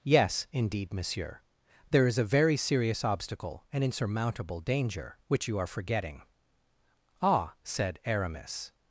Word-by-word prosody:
"Yes, 150 +1 +5
indeed, 105 -6 -2
monsieur; 90 -3 -4 0.5
there 130 -3 +7
is 125 - +1
a 125 - +5
very 145 +8 +5
serious 120 -5 +1
obstacle, - - -4
an 140 -1 0
insurmountable 110 -7 -2
danger, 125 - -2
which - - +1
you 110 - -2
are 90 -2 -1
forgetting." 100 - -4 1.0
"Ah!" - - +3
said 95 - -2
Aramis. 95 - -3
115 Hz, 130 wpm, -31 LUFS, 95-130 Hz, 1.0 s, there